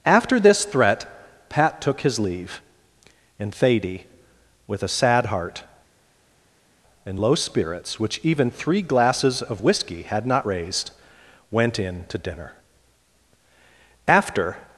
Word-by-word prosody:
After 235 +4 +5
this 205 -1 +7
threat, 150 - +2 0.4
Pat 155 +1 +1
took 140 -1 -2
his 140 -6 +1
leave, 90 -4 -6 0.8
and 105 -1 -7
Thady, 100 -7 0 0.6
with - - -6
a - - -3
sad 120 -2 +3
heart, 90 -6 -6 1.4
and 95 0 -9
low 105 +3 +2
spirits, - - -4
which 110 0 -3
even 150 -6 +2
three 170 - -1
glasses 130 -3 +2
of 115 -4 -8
whiskey 100 - 0
had 105 +4 -4
not 125 -4 0
raised, 90 -5 -3 0.6
went 115 0 0
in 90 -2 -6
to - - -7
dinner. - - -12 1.5
After - - +3
120 Hz, 120 wpm, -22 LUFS, 100-145 Hz, 1.5 s, this